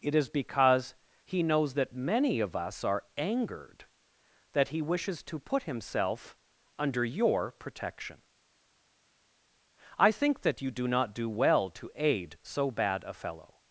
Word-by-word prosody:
It 145 +1 -1
is 150 -5 +4
because 130 -2 +4 0.3
he 180 -2 -1
knows 155 -4 +2
that 135 -3 0
many 220 - +2
of 100 -6 -2
us 85 +1 -5
are 100 +1 0
angered 225 +11 -3 0.7
that 140 -1 +3
he 160 +2 -2
wishes 170 +2 -2
to 155 - -7
put 270 - -1
himself 125 -8 -3 0.4
under 135 -5 0
your 185 - +1
protection. - - -9 1.8
I 205 - +8
think 290 +5 +1
that - - +1
you 135 -1 -3
do 125 0 -3
not 125 -4 +1
do 115 0 -3
well 100 -3 +4
to - - -13
aid 95 - 0
so 140 -1 -1
bad 100 -5 0
a - - -8
fellow." - - -10
140 Hz, 150 wpm, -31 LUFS, 120-160 Hz, 1.8 s, I